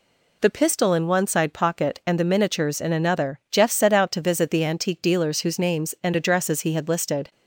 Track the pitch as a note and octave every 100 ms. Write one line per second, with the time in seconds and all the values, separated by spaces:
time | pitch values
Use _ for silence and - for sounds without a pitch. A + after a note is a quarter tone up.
0 | _ _ _ _ G#3+ - D#4+ - G#3 E3+
1 | E3 F#3 G3 F3+ D#3 - E3+ - D3 -
2 | - E3+ E3+ G3 G3 - D3+ D3 E3 D#3+
3 | E3+ F3+ C#3 C#3 _ - G#3+ - G#3 G3+
4 | F#3+ F3+ D#3+ E3+ D#3+ E3 D#3+ E3 - E3+
5 | F3 F3+ D#3 D3+ E3+ E3 F3+ E3 D#3+ -
6 | F3+ E3+ E3+ F3+ - D#3 E3 D#3+ D#3 E3
7 | - D3 C#3 _